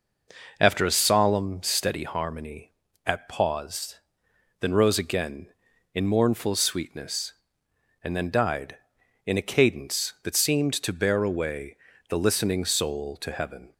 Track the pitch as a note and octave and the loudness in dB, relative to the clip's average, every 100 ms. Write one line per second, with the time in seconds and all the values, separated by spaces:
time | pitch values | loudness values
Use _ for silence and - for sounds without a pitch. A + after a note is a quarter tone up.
0 | _ _ _ - - - G2+ - F#2 - | _ _ _ -20 -20 4 4 4 2 2
1 | - G#2 G#2 G2+ G2 F#2 - - G2 E2 | 4 6 6 2 -2 -4 -2 -2 -2 -4
2 | D#2+ E2 E2 D#2+ D2+ D2+ - _ _ _ | -6 -4 -4 -6 -10 -14 -18 _ _ _
3 | - F2+ - - F2+ D2+ D2 - - - | -4 -4 -6 -2 -2 -2 -8 -10 -12 -14
4 | _ _ _ _ _ _ F#2 F#2+ G#2+ G#2 | _ _ _ _ _ _ 0 4 4 4
5 | E2+ F#2+ D#2 C#2+ F2+ _ _ _ _ F#2 | -2 -2 -2 -8 -16 _ _ _ _ -2
6 | G2 G#2+ A#2 A2+ G#2 G2 - F2+ E2 D#2 | 2 4 4 2 -2 0 -2 -2 -8 -10
7 | - - - _ _ _ _ _ _ _ | -8 -8 -8 _ _ _ _ _ _ _
8 | E2+ F2+ F2 A#2 G#2+ C#2+ C#2 - _ _ | -6 -4 0 0 0 -2 -6 -18 _ _
9 | _ _ - G2 - - B2+ D2 C2+ - | _ _ -2 -2 0 4 4 4 -8 -6
10 | - - - - - D3 D3 - - F2 | -6 -8 -4 0 2 2 0 -2 -4 -2
11 | G2 G2+ G#2 E2+ D#2+ D2 C#2+ _ _ _ | 0 2 0 0 -2 -4 -10 _ _ _
12 | _ F2 G2+ - G#2 F#2 F2 - D#2+ C#2+ | _ 2 2 2 0 0 0 -2 -2 -4
13 | C#2+ C#2+ - - C#2+ C2 B1+ | -8 -10 -10 -8 -8 -8 -18